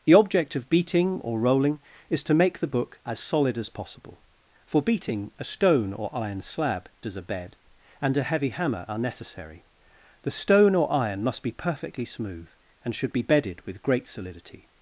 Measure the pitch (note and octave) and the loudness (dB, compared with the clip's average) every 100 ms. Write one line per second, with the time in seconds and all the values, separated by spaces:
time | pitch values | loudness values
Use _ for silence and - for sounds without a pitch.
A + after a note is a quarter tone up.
0 | - F#3 G3+ F#3+ D3+ C#3 - E3+ E3+ F3 | 10 8 8 0 -2 -6 0 0 2 0
1 | F3+ F#3 A#2 A2+ B2 C3+ C#3+ D3+ _ - | 2 -2 -4 0 4 4 2 -2 _ -20
2 | _ D#3 - D#3 F3+ - D3 B2+ B2+ - | _ -4 2 4 4 0 -2 -2 -4 -8
3 | - A2+ - D#3 C3+ A#2 G#2+ - - - | -10 -8 -2 0 0 0 -8 -10 -12 -14
4 | - F2+ _ _ _ _ _ D3+ D3 A#3 | -20 -20 _ _ _ _ _ 0 2 -2
5 | - G#2+ G#2 - C#3+ - F#3+ D3 G2+ G2+ | -2 -4 -6 -10 -12 0 4 4 2 -4
6 | A2 C3 G#2+ G2 - - D3 F#2 - _ | -6 -4 -6 -6 -8 -4 -2 -2 -8 _
7 | A2+ F#2 F2 F#2+ F#2 _ _ _ _ _ | -10 -10 -6 -8 -8 _ _ _ _ _
8 | C#3 C3+ B2+ D#3 C#3 A2 E3+ G2 F2 G#2+ | -2 0 0 -2 -2 -2 -4 -4 -6 -4
9 | B2 - - - D#2+ D#2+ _ _ _ _ | -4 -6 -12 -12 -14 -16 _ _ _ _
10 | _ _ C#3+ - - G3+ G#3 F#3 D3+ C#3+ | _ _ -8 -6 4 6 6 6 2 0
11 | A2+ G2 A#2 - A#2+ - F3 D3 - - | 0 -2 -2 -2 -8 -4 -6 -4 -8 -8
12 | A#2+ - G#2+ E2+ E2 _ _ _ B2+ - | -8 -6 -8 -8 -14 _ _ _ -8 -4
13 | B2+ B2 - D3+ G2+ F2 - F#2 - B2 | -2 -2 2 2 0 -10 -12 -6 0 0
14 | - - F#2 E2+ - - _ _ | -2 -10 -10 -12 -18 -20 _ _